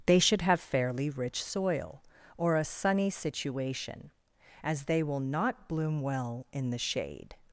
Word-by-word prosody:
They 180 +1 +9
should 205 +2 +7
have 180 -1 +5
fairly 130 +1 0
rich 125 -4 -3
soil 185 -8 -2 0.4
or 170 -1 +3
a 155 0 +3
sunny 195 +4 +2
situation, 135 -7 -4 0.5
as 150 -2 -1
they 160 +2 +2
will 145 -2 -2
not 200 - -1
bloom 155 -2 -1
well 130 -2 -3
in 130 -3 -2
the 120 - -2
shade. - - -3
150 Hz, 150 wpm, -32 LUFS, 135-175 Hz, 0.5 s, They